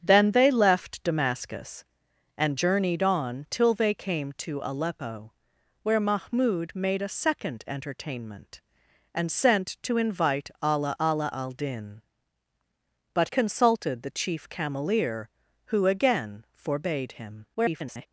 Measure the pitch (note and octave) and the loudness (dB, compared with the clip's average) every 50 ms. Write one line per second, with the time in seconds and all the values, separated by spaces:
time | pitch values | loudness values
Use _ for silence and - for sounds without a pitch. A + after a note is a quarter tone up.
0 | E3+ - G3 G3+ G#3 G#3 G3 B3 B3+ C#4+ C4+ A#3 G#3 G3 F3+ F3+ - - - - | 6 8 8 8 8 6 6 6 6 6 6 6 6 6 6 4 0 -12 -18 -4
1 | _ F3 D#3 D#3 C#3 B2+ B2 - - - A2 - - - - - - _ _ _ | _ -2 0 2 2 0 0 -2 -6 -10 -10 -10 -10 -12 -16 -18 -20 _ _ _
2 | _ _ _ _ _ _ _ - D3+ D3+ C#3 B2+ F3 F3+ F#3+ G3+ G3 F3+ E3+ D#3+ | _ _ _ _ _ _ _ -2 -2 -2 0 0 2 2 2 2 2 0 0 0
3 | F#3+ F#3+ F#3+ D#3+ C3+ A#2+ A#2+ C3 D3+ _ - - A#3 A#3 A3+ - A3+ G#3 G#3 - | 2 2 2 0 -2 -4 -6 -8 -10 _ 0 2 2 2 4 2 0 0 0 -2
4 | - G3 F3 D#3 C#3+ C#3 C#3 - - E3+ D3 C#3 - A2 C3+ C#3 D#3 E3+ E3 _ | -4 -4 -2 -2 -4 -6 -8 -8 -8 -6 -6 -4 -4 -6 -4 -2 -4 -4 -4 _
5 | C#3+ A#2 A2+ G#2+ G#2+ A2 _ _ _ _ _ _ _ _ _ _ _ G#3+ A3 A3 | -8 -8 -8 -8 -12 -16 _ _ _ _ _ _ _ _ _ _ _ 0 0 2
6 | G#3 G#3 G#3 G3 - - - A#3+ C4 A#3+ G3 E3+ E3+ E3 - F#3+ F#3 F#3+ F#3+ F#3+ | 2 2 0 -2 -2 -2 0 2 2 2 2 0 -4 -6 -4 -4 -2 -2 -2 -2
7 | G3+ G3 - - - D#4+ D4+ _ - E3+ B2 A2 - - C3+ C#3 - D3 B2+ - | -4 -6 -6 -2 0 0 0 _ -4 -6 -6 -6 -8 -8 -8 -6 -6 -8 -10 -8
8 | - D#3 C3 B2 A#2 A2 G#2 G2 - _ - - _ _ _ _ _ _ _ _ | -8 -8 -8 -6 -8 -10 -12 -12 -14 _ -20 -20 _ _ _ _ _ _ _ _
9 | _ _ _ E3 F3 E3 - - - B3+ A3 G3 F#3+ - - _ - - A#3+ A#3 | _ _ _ -4 -4 -2 -4 2 4 4 4 4 0 -4 -10 _ -4 -2 0 0
10 | A3+ A3+ F#3+ F3 E3+ D3 C3+ C#3+ - - - _ - D3+ D3+ D3 D3 C#3+ - - | 0 -2 0 2 2 2 2 0 -4 -10 -10 _ 0 0 2 2 0 -2 -2 0
11 | D#3 D#3+ D#3 D3+ D3+ - - C3 C3 C3 B2+ - C#3+ C#3 B2+ A2+ G#2+ G#2 G#2 A2 | 0 0 2 0 -2 -2 -4 -4 -6 -6 -6 -4 -4 -4 -4 -6 -8 -10 -12 -16
12 | _ _ _ _ _ _ _ _ _ _ _ _ _ _ _ _ _ _ _ _ | _ _ _ _ _ _ _ _ _ _ _ _ _ _ _ _ _ _ _ _
13 | _ _ _ F3 E3 - - C4+ A#3 G#3 - - B3 A#3 A3+ - - D#3+ C3 A#2 | _ _ _ 0 0 2 2 0 0 0 2 4 4 4 4 2 -2 -4 -4 -4
14 | - C#3 _ - - - E3+ D#3 - - - - D#3+ D3 C#3 C#3 D3 E3+ G#3+ A3+ | -6 -8 _ -6 -4 -4 -4 -6 -6 -12 -6 -4 -4 -4 -2 -4 -2 0 0 0
15 | E3+ B2 A2+ A2+ A2 - _ _ _ _ _ _ _ - - G#3 F#3 F#3 G3 G3 | 0 0 -2 -6 -8 -12 _ _ _ _ _ _ _ -2 0 2 4 2 2 4
16 | C4+ C4 A#3 D#3 A2+ G#2 G2+ G#2 - _ _ _ - E3 C#3+ D3 D3+ F3+ D#3+ C#3 | 2 2 2 2 -2 -6 -10 -14 -16 _ _ _ -4 -2 -2 -2 -2 -2 -2 -2
17 | C3 A#2+ - - A2+ G#2 G#2+ G#2+ A2 _ _ - A#3 A#3 D#3+ - D3+ B2 - B2 | -4 -6 -10 -14 -12 -12 -12 -14 -18 _ _ 0 0 0 0 -4 -8 -10 -10 -12
18 | - _ | -14 _